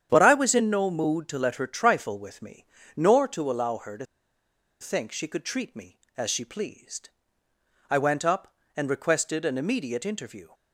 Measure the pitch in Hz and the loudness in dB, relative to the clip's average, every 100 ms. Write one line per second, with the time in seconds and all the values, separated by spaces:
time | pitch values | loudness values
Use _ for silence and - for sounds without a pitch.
0 | _ 156 202 285 262 240 220 202 196 165 | _ 8 8 6 4 2 2 0 0 0
1 | 156 160 156 139 127 - 131 - 233 180 | 0 -2 -4 -2 -2 -2 -8 2 2 2
2 | - 101 101 - 104 - _ _ - - | -4 -10 -12 -16 -18 -18 _ _ -16 2
3 | 170 254 269 - 143 120 120 113 - 104 | 6 6 4 -4 -4 -2 -2 -4 -10 -14
4 | 131 _ _ _ _ _ _ _ - 185 | -14 _ _ _ _ _ _ _ -6 -4
5 | 110 - 156 170 - 262 226 110 90 _ | -4 -8 -6 -6 -6 -6 -8 -12 -18 _
6 | _ - 113 - 120 208 202 - _ - | _ -8 -4 -4 -6 -8 -8 -10 _ -16
7 | - _ _ _ _ _ _ _ _ 143 | -16 _ _ _ _ _ _ _ _ 2
8 | 143 147 165 190 - _ _ - 139 139 | 2 2 0 -2 -6 _ _ -6 -2 -2
9 | - 156 - 156 160 127 165 254 135 120 | 0 0 0 -2 -2 -2 -2 -2 -2 -6
10 | 202 214 113 104 82 _ _ | -6 -8 -10 -14 -18 _ _